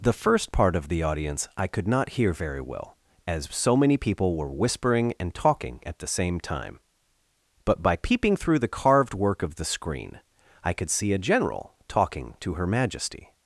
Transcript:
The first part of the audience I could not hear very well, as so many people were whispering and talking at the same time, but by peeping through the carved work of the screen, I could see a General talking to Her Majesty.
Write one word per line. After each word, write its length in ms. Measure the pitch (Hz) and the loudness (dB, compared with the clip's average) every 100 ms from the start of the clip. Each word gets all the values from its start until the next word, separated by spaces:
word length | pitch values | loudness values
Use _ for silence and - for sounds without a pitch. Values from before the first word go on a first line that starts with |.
The 100 | 110 | 2
first 380 | - 214 220 - | 2 2 2 2
part 240 | - 98 | 2 4
of 120 | 85 71 | 2 -2
the 160 | 85 | -2
audience 440 | 78 76 76 73 - | 0 -2 -2 -4 -6
I 120 | - 95 | -4 -4
could 200 | - 92 | -2 0
not 220 | 127 127 | 0 -2
hear 240 | - 107 | 0 0
very 260 | 82 80 69 | 0 -4 -6
well, 380 | 64 50 50 _ _ _ - | -8 -10 -12 _ _ _ -6
as 200 | 82 71 | -6 -4
so 260 | - 127 127 | -2 2 4
many 200 | 143 143 | 4 4
people 380 | 110 98 92 | 0 0 0
were 160 | 82 71 | 0 -4
whispering 640 | 69 120 - 127 117 120 - | -2 -2 0 0 2 0 -2
and 120 | 90 | -6
talking 480 | - 156 147 62 60 | 2 2 2 -6 -10
at 140 | - - | -12 -10
the 80 | - | -6
same 320 | - 90 87 | -2 0 -2
time, 400 | - 73 50 64 _ _ _ _ _ _ _ _ | -4 -6 -8 -16 _ _ _ _ _ _ _ _
but 180 | - - | -2 2
by 140 | 90 85 | 2 2
peeping 380 | - 240 208 | 0 2 2
through 220 | 190 - 156 | 2 2 2
the 100 | 117 | 0
carved 460 | - 135 139 127 | 2 4 4 4
work 300 | 95 101 98 | 0 0 0
of 140 | 87 - | -4 -4
the 60 | |
screen, 560 | 82 - 85 67 50 - _ _ _ _ | -6 -4 -6 -6 -8 -16 _ _ _ _
I 100 | - | -4
could 160 | - 90 | -4 -2
see 240 | - 104 | -2 0
a 60 | 98 | 0
General 560 | 101 240 85 50 - _ - | 2 2 0 -4 -12 _ -2
talking 460 | 110 95 - 60 - | 2 2 -2 -10 -8
to 160 | 98 | -6
Her 100 | 85 | -2
Majesty. 680 | 90 113 123 - - - - _ | 0 0 0 -2 -8 -10 -18 _